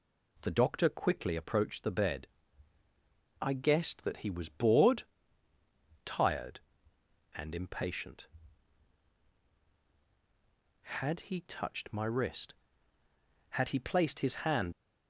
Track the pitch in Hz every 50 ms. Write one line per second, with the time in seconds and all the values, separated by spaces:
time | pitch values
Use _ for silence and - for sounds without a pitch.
0 | _ _ _ _ _ _ _ - - - 80 - 123 - - - 170 151 - -
1 | - 139 - - - 95 82 82 - - - 107 104 73 - - - 110 90 104
2 | 104 90 71 65 - _ _ _ _ _ _ - - _ _ _ _ _ _ _
3 | _ _ _ _ _ _ _ _ - 139 139 131 131 151 147 170 165 - - -
4 | - - - - - 104 87 87 85 - - _ 120 113 110 131 180 233 262 -
5 | - _ _ _ _ _ _ _ _ _ _ _ _ _ _ _ _ _ - _
6 | _ - - - 147 95 78 67 62 64 - - _ _ _ _ _ - _ _
7 | _ _ _ _ _ _ - - 76 78 80 87 90 - - - - 90 - -
8 | - - - - - _ - - - - - _ _ _ _ _ _ _ _ _
9 | _ _ _ _ _ _ _ _ _ _ _ _ _ _ _ _ _ _ _ _
10 | _ _ _ _ _ _ _ _ _ _ _ _ _ _ _ _ _ - - -
11 | 135 139 170 - - - 190 175 - - - - - - - - - - - 104
12 | 107 110 117 127 123 92 - - - - - _ _ _ _ _ _ _ _ _
13 | _ _ _ _ _ _ _ _ _ _ - - 127 - - 131 - - - 180
14 | 175 143 - - - 127 - - - 160 151 123 95 87 85 _ _ _ _ _
15 | _